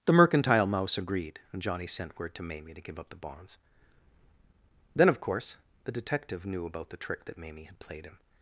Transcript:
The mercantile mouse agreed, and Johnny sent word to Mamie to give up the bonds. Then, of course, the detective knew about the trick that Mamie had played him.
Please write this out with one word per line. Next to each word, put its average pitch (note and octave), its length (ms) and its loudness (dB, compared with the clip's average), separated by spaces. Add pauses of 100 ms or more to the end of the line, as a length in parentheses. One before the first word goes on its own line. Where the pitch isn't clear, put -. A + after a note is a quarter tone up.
The E3 80 8
mercantile C#3+ 520 8
mouse F#2+ 320 0
agreed, F2+ 420 -4 (120)
and G2 80 -6
Johnny F2+ 260 -4
sent E2+ 320 -6
word E2+ 180 -8
to F2+ 60 -10
Mamie D#2+ 320 -10
to D#2+ 60 -16
give D#2+ 180 -12
up D#2+ 120 -14
the E2+ 60 -14
bonds. E2 420 -14 (1400)
Then, - 120 8
of - 120 2
course, - 380 -4 (260)
the B2 80 -6
detective A2 540 -4
knew F#2 200 -4
about E2 240 -10
the F2 60 -10
trick - 280 -8
that - 140 -14
Mamie D#2 260 -14
had E2 160 -20
played D#2 260 -14
him. - 120 -20 (240)